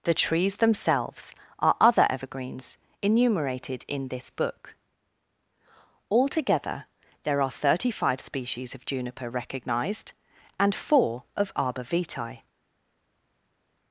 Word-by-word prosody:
The 170 - +3
trees 185 +5 +2
themselves 225 -1 +2 0.2
are - - +4
other 230 +1 +7
evergreens 130 -1 -6 0.2
enumerated 170 - +1
in 135 -2 -3
this 125 0 -3
book. - - -5 1.4
Altogether, 270 +5 +2 0.4
there 145 -1 +1
are 135 -1 +2
thirty 155 - +2
five 135 - 0
species 125 -1 -2
of 130 -1 -14
juniper 125 -2 -5
recognized 125 - -3 0.5
and 200 0 +4
four 140 - +2
of 205 -1 0
arbor 130 -2 -1
vitae. 135 -5 -3
135 Hz, 105 wpm, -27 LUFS, 125-200 Hz, 1.4 s, other